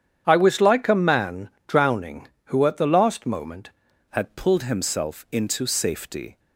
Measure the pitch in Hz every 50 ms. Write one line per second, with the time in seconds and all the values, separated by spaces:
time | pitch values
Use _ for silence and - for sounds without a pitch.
0 | _ _ _ _ _ 160 160 170 185 190 - - 196 196 233 254 - - 214 190
1 | 180 165 147 123 104 90 87 92 98 - _ _ _ - - 151 143 139 123 104
2 | 87 80 73 73 - - _ _ _ - - 135 139 151 151 - 131 147 160 180
3 | 214 233 - - - 127 104 82 73 80 82 92 107 - _ _ _ _ _ _
4 | _ _ - 113 101 _ _ - - 185 190 170 131 123 123 95 87 - - 92
5 | 78 78 - - - _ - 113 107 104 - - 131 127 - - - 92 80 -
6 | - _ - 76 60 - - _ _ _ _